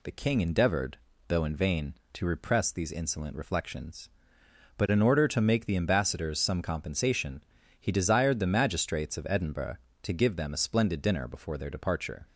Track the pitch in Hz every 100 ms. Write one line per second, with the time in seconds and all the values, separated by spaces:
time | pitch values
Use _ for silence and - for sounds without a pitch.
0 | - - - 277 85 82 120 76 65 -
1 | _ _ _ 85 78 76 95 82 71 -
2 | _ - 87 82 - 117 - - 78 -
3 | 80 - 76 69 - 87 - - 78 -
4 | - _ _ _ _ _ - - 101 104
5 | 110 139 151 120 110 113 - 95 85 95
6 | 101 80 80 78 - 90 - 80 76 76
7 | 131 123 71 67 _ _ _ _ - 95
8 | 90 110 135 123 92 104 131 87 - 80
9 | 76 - 73 98 82 73 64 - _ _
10 | - 87 120 85 76 71 - 113 107 80
11 | 101 85 60 - - 73 71 67 - 87
12 | - 50 -